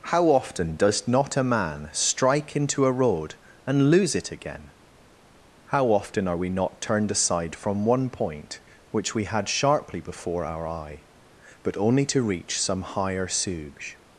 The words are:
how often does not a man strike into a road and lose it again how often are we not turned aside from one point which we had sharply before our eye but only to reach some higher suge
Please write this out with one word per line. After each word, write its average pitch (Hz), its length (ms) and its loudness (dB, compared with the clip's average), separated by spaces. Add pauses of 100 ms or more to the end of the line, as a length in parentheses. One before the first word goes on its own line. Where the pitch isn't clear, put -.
how 170 240 4
often 87 480 2
does 104 300 2
not 131 300 2
a 135 60 2
man 82 500 -2
strike - 600 0
into 143 300 2
a 131 60 4
road 113 440 0 (320)
and 139 240 4
lose 196 240 4
it - 160 -4
again 76 400 -12 (960)
how 139 220 2
often 101 380 2
are 87 120 0
we 90 120 -2
not 92 320 -2
turned 107 300 0
aside 85 420 0
from 104 320 -2
one 127 240 2
point - 520 -8 (300)
which - 220 -2
we 107 120 0
had 101 220 -2
sharply 139 520 0
before 85 460 -6
our 82 200 -6
eye 78 400 -10 (580)
but - 140 -4
only 123 280 4
to 139 160 0
reach 95 380 -4
some 92 220 -2
higher 95 460 -4
suge - 720 -8 (180)